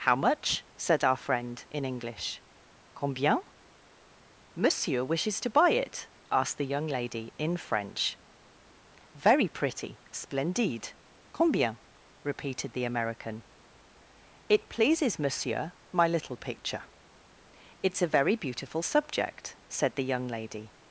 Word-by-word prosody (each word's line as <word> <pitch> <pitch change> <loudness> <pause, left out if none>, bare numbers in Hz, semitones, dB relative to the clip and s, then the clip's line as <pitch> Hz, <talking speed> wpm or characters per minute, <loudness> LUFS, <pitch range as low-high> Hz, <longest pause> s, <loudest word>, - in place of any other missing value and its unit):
"How - - +8
much?" - - +2
said - - +3
our 130 - +6
friend, 120 -1 -2
in 145 -2 -4
English. 120 -3 -5 0.5
"Combien?" 140 - +2 1.1
"Monsieur 130 -7 +2
wishes 165 +9 0
to 245 - -1
buy 300 +9 +7
it?" - - -1 0.2
asked - - +2
the 145 - -1
young 140 +3 -2
lady 120 -5 -4
in 160 +3 0
French. 105 -12 -1 1.0
"Very - - +6
pretty, - - -4
splendide. 160 - -2 0.4
Combien?" 275 - +3 0.5
repeated 140 -2 -4
the 125 -1 -1
American. 115 -2 -3 1.1
"It 425 0 +4
pleases 265 - +3
monsieur, 140 +2 -1 0.2
my 170 -2 +5
little 165 -7 -2
picture? - - -6 1.0
It's 185 -1 +1
a 175 -3 +4
very 140 +10 +5
beautiful 135 - -4
subject," 300 - 0
said - - 0
the 135 - -1
young 125 -1 -1
lady. 110 -2 -8
140 Hz, 120 wpm, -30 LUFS, 120-175 Hz, 1.1 s, How